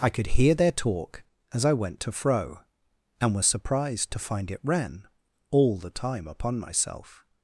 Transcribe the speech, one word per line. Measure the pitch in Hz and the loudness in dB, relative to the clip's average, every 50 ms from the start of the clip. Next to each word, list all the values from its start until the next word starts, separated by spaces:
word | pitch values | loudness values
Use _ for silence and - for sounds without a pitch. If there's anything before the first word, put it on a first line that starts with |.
| 131 | 2
I | 120 | 0
could | - - 107 | 0 0 2
hear | - - - 127 147 160 | 4 6 8 8 6 6
their | 156 170 175 | 6 4 2
talk | - - - 123 95 87 - - - - - _ _ _ _ _ - | 2 2 0 0 -2 -2 -6 -10 -14 -20 -20 _ _ _ _ _ -4
as | 120 123 | 0 2
I | 147 151 | 2 2
went | 120 104 90 80 _ | 2 0 -4 -6 _
to | - - | -8 -8
fro, | 107 - - 139 127 110 87 - 78 - _ _ _ _ _ _ _ _ _ _ _ _ | -8 -2 0 0 0 0 -2 -6 -10 -18 _ _ _ _ _ _ _ _ _ _ _ _
and | 127 117 101 | 0 0 2
was | 98 92 | 2 2
surprised | - - 110 _ - 135 135 143 143 123 101 - _ | 0 0 -2 _ -2 -2 -2 -2 -4 -6 -6 -8 _
to | - 101 | -8 -10
find | - - 110 101 95 90 | -6 -6 -4 -4 -4 -6
it | 95 - - | -8 -6 -4
ran | 139 170 180 131 76 69 95 101 _ _ _ _ _ _ _ _ _ | -2 -2 -2 -2 -6 -10 -14 -18 _ _ _ _ _ _ _ _ _
all | - 139 139 120 104 | 4 4 4 4 2
the | 90 87 85 | -2 -8 -10
time | _ - - 127 131 104 80 | _ -8 -6 -6 -6 -8 -10
upon | 78 78 _ - 120 123 | -12 -10 _ -4 -4 -4
myself. | 117 - - - - - - - - - - - - _ _ _ _ | -4 -6 -4 -4 -4 -4 -4 -6 -14 -16 -20 -20 -20 _ _ _ _